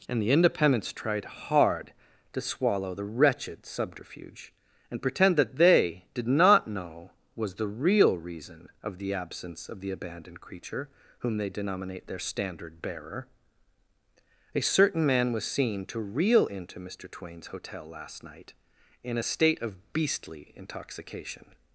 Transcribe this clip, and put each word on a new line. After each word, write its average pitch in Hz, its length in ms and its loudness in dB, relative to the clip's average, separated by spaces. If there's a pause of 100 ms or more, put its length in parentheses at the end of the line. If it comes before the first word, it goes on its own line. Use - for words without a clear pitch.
And 120 140 0
the 107 100 2
Independents 147 640 4
tried 107 320 -4
hard 101 680 2 (400)
to 131 80 -4
swallow 98 540 0
the 98 100 -6
wretched 117 640 2
subterfuge, - 880 -8 (380)
and 120 120 -6
pretend 180 340 4
that 127 220 2
they 123 460 6 (100)
did 117 140 -2
not 175 400 6
know 87 440 -8 (240)
was 101 200 -2
the 107 120 -2
real 131 500 4
reason 85 500 -10 (140)
of 95 160 -6
the 98 160 -2
absence 87 540 -6
of 101 120 -10
the 98 100 -4
abandoned 85 500 -8
creature 117 500 -8 (300)
whom 113 180 0
they 101 120 0
denominate 95 560 -4
their 92 120 -6
standard 85 640 -6
bearer. 87 460 -6 (1300)
A - 60 2
certain 165 460 4
man 123 260 4
was 110 120 -2
seen 107 420 0
to - 140 -6
reel 156 460 4
into 95 340 -8
Mister - 280 -12
Twain's 85 400 -12
hotel 90 380 -10
last 78 380 -12
night 80 300 -16 (500)
in 120 140 0
a 113 60 0
state 160 400 2
of 98 300 -8
beastly 82 640 -4
intoxication. - 1000 -10 (200)